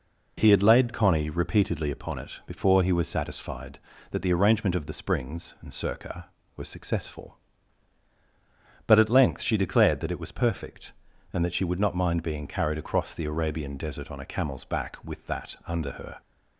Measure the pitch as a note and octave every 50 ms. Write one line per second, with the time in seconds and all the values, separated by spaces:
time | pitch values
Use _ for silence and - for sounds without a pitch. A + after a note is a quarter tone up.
0 | _ _ _ _ _ _ _ - A2 G#2+ G#2 F#2 G2 G#2 A#2 B2+ B2+ A#2 - -
1 | A2+ G2 E2+ D#2 D2+ D#2 D#2 E2+ E2+ - - G#2+ F#2+ - E2+ D2 D#2 D2 C#2 -
2 | - E2 D2 C2 C#2 - - - - - - - - G2 F#2+ F#2+ F2+ F#2 F2+ E2+
3 | E2 - - D#2+ D2 - - - - E2 C2+ B1+ C2 C2+ C2+ - _ - - -
4 | - - - G2 F2+ F#2 F2+ E2+ G2 G#2 A2+ G#2+ - G2 F2 F2 D2 C#2+ - -
5 | - - F2+ D2 B1+ C2 D#2+ E2+ - - - _ - D#2 - - - D2+ B1 -
6 | - - - F2 D#2+ _ _ _ _ _ _ - D2 - - - - - A#2 F#2
7 | - - - - - - - _ _ _ _ _ _ _ _ _ _ _ _ _
8 | _ _ _ _ _ _ _ _ _ _ _ _ _ _ _ _ - - A2+ G#2
9 | A2 G2+ A#2 C3 C3 F2 D2 - - - A2+ F#2 F#2+ F2 - B2 A2 E2+ D2+ C#2
10 | - D#2+ F2 D2 E2 - - - B2+ A#2 G2+ - - - _ - - - - -
11 | _ - _ _ _ - - F2 E2+ F2 - - F#2+ E2+ F2 F2 G#2 G2 F2 F2+
12 | F2+ F2 E2+ E2+ D#2+ E2 D2+ D2+ D2 C2+ - - E2+ D#2 D#2 D2+ - - - F#2
13 | - - - - D#2+ D2+ D2+ D#2+ D#2+ D#2+ D2+ D#2+ D2 C#2 C#2 C#2 D#2+ D#2 C#2+ -
14 | C#2+ - D2+ C2+ C2+ - - - E2+ D2 C2+ B1+ - _ D#2+ D2 C2 C2+ - -
15 | - E2 D#2 - _ - D2 C#2 - - - - _ - E2+ E2 D2+ C#2+ - -
16 | - B1 C2 - _ _ _ _ _ _ _